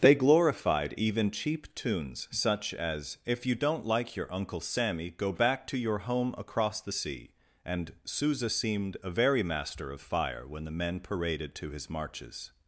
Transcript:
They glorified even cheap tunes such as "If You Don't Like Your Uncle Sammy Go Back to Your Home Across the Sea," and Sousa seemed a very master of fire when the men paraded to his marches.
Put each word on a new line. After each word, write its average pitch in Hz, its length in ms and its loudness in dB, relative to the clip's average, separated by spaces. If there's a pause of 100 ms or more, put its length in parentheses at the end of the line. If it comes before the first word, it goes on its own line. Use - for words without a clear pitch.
They 147 140 10
glorified 135 800 4
even 107 320 2
cheap - 460 -4
tunes 78 560 -4
such - 420 0
as 78 500 -4
"If 120 220 -2
You 127 80 2
Don't 143 320 0
Like 117 300 0
Your 87 180 -4
Uncle 92 260 -2
Sammy 87 520 -2
Go 98 200 0
Back 120 360 2
to 139 100 -4
Your 110 220 0
Home 123 400 0
Across 107 420 0
the 101 100 -8
Sea," 67 420 -6 (340)
and 87 260 -4 (140)
Sousa 131 440 0
seemed 101 540 -2
a 95 80 -6
very 117 320 2
master 76 480 -4
of 71 100 -10
fire 65 460 -2
when 76 160 -8
the 78 80 -6
men 87 300 -2
paraded 82 540 -2
to 78 160 -8
his 73 180 -10
marches. 76 640 -8 (140)